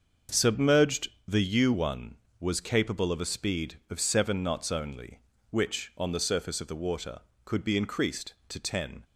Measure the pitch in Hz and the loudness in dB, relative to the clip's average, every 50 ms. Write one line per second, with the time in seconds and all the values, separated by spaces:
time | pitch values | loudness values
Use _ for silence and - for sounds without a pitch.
0 | _ _ _ _ _ - - - - 120 107 127 139 143 147 147 151 143 135 - | _ _ _ _ _ -2 0 4 4 4 4 4 4 6 8 8 6 6 2 -6
1 | - - _ _ _ - 98 107 98 92 101 120 127 127 120 90 82 73 65 62 | -6 -8 _ _ _ 0 2 2 2 4 4 4 4 4 4 2 0 0 -2 -6
2 | 57 57 62 _ _ _ _ _ 85 90 90 - - - 120 113 107 - 101 95 | -10 -14 -16 _ _ _ _ _ -2 -2 -2 -2 -4 0 0 0 2 0 0 0
3 | 95 87 85 80 87 - - - - 104 92 82 80 73 - - _ _ 87 - | 2 0 2 0 -2 -4 -4 -2 -2 0 0 0 -2 -6 -8 -18 _ _ -6 -4
4 | - - - 110 101 - 101 92 90 87 80 - - - 90 80 76 73 69 64 | -2 2 2 2 2 2 0 0 0 -2 -2 -2 -2 -4 -4 -2 -4 -6 -8 -10
5 | 60 - - _ _ _ _ _ _ _ - 113 98 - - - - - _ - | -14 -16 -18 _ _ _ _ _ _ _ 0 0 0 0 -2 -8 -8 -10 _ -4
6 | 92 90 85 85 - - 101 87 - - 82 - 85 - 80 78 85 90 85 78 | -2 0 0 0 0 2 0 0 0 -4 -6 -6 -6 -8 -6 -4 -2 -2 -2 -2
7 | - - - - _ _ _ _ _ - 113 104 - 110 104 101 104 101 - - | -6 -10 -12 -14 _ _ _ _ _ -2 -2 -2 0 2 2 2 2 0 0 -2
8 | 143 90 - - - - - _ _ _ - - - - - 95 78 64 - 52 | -2 -2 -2 -6 -12 -14 -16 _ _ _ -12 -8 -8 -4 -4 -4 -4 -6 -10 -16
9 | - _ _ | -18 _ _